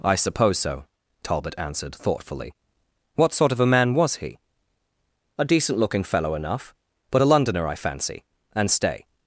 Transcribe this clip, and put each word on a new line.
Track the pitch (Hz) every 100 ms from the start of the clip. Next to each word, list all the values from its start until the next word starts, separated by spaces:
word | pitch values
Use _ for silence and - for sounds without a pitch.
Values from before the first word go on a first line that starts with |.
"I | 95
suppose | 95 98 - 110 92
so," | 80 67 - _ _ _
Talbot | - 78 76 -
answered, | 78 73 73
thoughtfully; | - 104 - - 67 - _ _ _ _ _ _
"what | - 160
sort | - 147
of | 123
a | 123
man | 127 123
was | 131 170
he?" | - 69 - _ _ _ _ _ _ _ _ _ -
"A |
decent | 143 165 - 110
looking | 107 101
fellow | 92 85 78
enough; | 78 76 117 - _ _ _ _
but | 131
a |
Londoner, | 139 151 123 90 78
I |
fancy, | 76 82 69 - - _ _ _
and | 110 101
stay!" | - 92 58 _ _